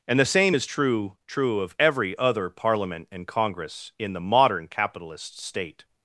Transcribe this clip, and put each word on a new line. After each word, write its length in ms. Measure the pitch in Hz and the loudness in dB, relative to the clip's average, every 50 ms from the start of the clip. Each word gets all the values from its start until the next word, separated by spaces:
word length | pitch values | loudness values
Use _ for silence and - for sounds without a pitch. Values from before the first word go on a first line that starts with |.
| _ | _
And 120 | - 123 135 | 2 2 4
the 60 | 135 | 4
same 300 | - - 190 196 190 170 | 4 4 4 4 4 2
is 120 | 131 - | 0 -2
true 500 | - - - 143 131 120 110 101 98 - _ _ | -4 -2 0 0 2 2 0 -2 -6 -10 _ _
true 320 | - - 143 135 123 110 101 | -8 -4 -2 0 0 0 -2
of 160 | 95 90 - - | -4 -4 0 4
every 380 | 147 156 143 131 107 92 92 - | 4 4 4 2 -2 -2 -2 0
other 320 | 127 127 113 107 92 87 | 0 2 2 0 -4 -6
parliament 560 | _ - - 113 110 107 98 92 85 82 80 _ | _ -2 0 2 2 2 0 -4 -6 -8 -10 _
and 160 | 98 92 87 | -12 -12 -12
congress 680 | - - 117 110 107 90 87 80 76 - - - - _ | -4 -2 0 0 0 -2 -6 -10 -10 -10 -14 -16 -18 _
in 140 | _ 110 98 | _ -6 -6
the 80 | 92 87 | -6 -6
modern 480 | 87 98 113 127 135 123 101 87 82 | -2 4 6 6 6 6 4 -2 -6
capitalist 720 | - - - 104 104 - 92 85 80 80 76 - - - - | -6 -2 -2 -2 -2 -2 -10 -14 -12 -12 -14 -14 -16 -14 -14
state. 460 | - - - 104 92 78 - - - _ _ _ | -14 -8 -6 -6 -6 -6 -10 -20 -20 _ _ _